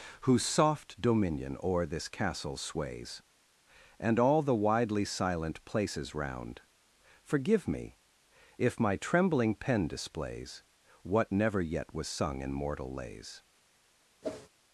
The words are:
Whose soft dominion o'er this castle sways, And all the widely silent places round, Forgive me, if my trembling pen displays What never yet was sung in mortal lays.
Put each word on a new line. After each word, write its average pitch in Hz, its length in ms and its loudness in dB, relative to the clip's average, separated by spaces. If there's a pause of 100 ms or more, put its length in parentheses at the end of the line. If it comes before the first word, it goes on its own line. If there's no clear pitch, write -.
(200)
Whose 123 220 6
soft - 560 2
dominion 87 640 2
o'er 87 220 2
this 73 220 -6
castle 76 500 -4
sways, 62 640 -8 (800)
And 110 200 2
all 143 220 4
the 139 140 2
widely 104 500 2
silent 85 600 -2
places 87 500 -4
round, 62 460 -6 (640)
Forgive 165 440 0
me, 60 300 -6 (600)
if 117 220 2
my 104 180 4
trembling 156 580 2
pen 104 320 2
displays 64 760 -8 (400)
What 104 280 2
never 101 300 2
yet 80 320 -4
was 78 140 -4
sung 69 340 -2
in 67 100 -4
mortal 69 420 -4
lays. 55 500 -12 (1300)